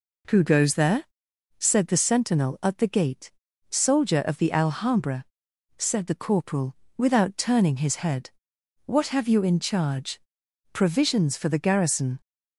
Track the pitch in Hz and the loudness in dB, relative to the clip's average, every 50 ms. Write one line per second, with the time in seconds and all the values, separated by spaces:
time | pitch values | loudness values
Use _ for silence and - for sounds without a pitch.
0 | _ _ _ _ _ - 220 196 160 151 156 147 147 147 - - 151 151 202 277 | _ _ _ _ _ 2 2 4 4 6 4 4 4 2 2 2 2 2 2 0
1 | - _ _ _ _ _ _ _ _ _ _ _ - - - 214 175 - 185 165 | -4 _ _ _ _ _ _ _ _ _ _ _ -2 0 2 2 2 2 0 0
2 | - - 233 247 233 - 175 147 135 131 - - - 196 196 - 233 202 - 214 | 0 0 0 0 0 0 0 0 0 -2 -4 -2 -4 -4 0 0 -4 0 0 0
3 | 170 135 131 _ - - _ _ _ _ _ _ _ _ - - - - 269 302 | 0 0 -4 _ -16 -20 _ _ _ _ _ _ _ _ -4 -2 0 2 2 2
4 | 294 - 170 143 - - 151 - 170 160 - 156 160 156 147 - 208 247 254 208 | 2 2 0 0 0 -2 -2 0 -2 0 2 0 0 0 -2 -2 -2 0 0 0
5 | 139 143 131 131 - _ _ _ _ _ _ _ _ _ _ - - - - 214 | 0 -2 -6 -6 -8 _ _ _ _ _ _ _ _ _ _ -8 -6 -4 -4 -4
6 | 180 - 175 _ - - 214 180 - - - 139 131 131 - _ - - _ - | -2 -4 -6 _ -2 0 0 0 0 -2 -4 -4 -4 -6 -8 _ -20 -18 _ -2
7 | 247 262 262 233 190 190 - - - - 247 240 196 160 135 127 151 147 - - | 0 2 4 2 2 0 -2 -6 -2 0 2 4 4 2 2 0 -2 -4 -2 -2
8 | - 170 139 131 - - _ _ _ _ _ _ _ _ _ _ _ - 226 294 | -2 -4 -4 -4 -6 -12 _ _ _ _ _ _ _ _ _ _ _ -2 -2 -2
9 | 294 - 262 269 220 233 220 214 190 185 175 170 - - 214 185 160 143 135 131 | -2 0 -4 -4 0 2 2 2 2 2 0 0 0 -2 -2 -2 0 -2 -2 -4
10 | 135 - - _ _ _ _ _ _ _ _ _ _ _ _ - 196 175 160 247 | -8 -10 -14 _ _ _ _ _ _ _ _ _ _ _ _ 0 0 2 2 0
11 | 294 - - 226 165 143 - - - 160 147 156 - 185 196 202 180 151 - - | 0 2 2 0 0 0 -2 -2 -4 -2 -2 0 0 0 2 2 2 0 -2 -2
12 | 139 127 127 135 _ _ _ _ _ _ _ | -2 -4 -4 -8 _ _ _ _ _ _ _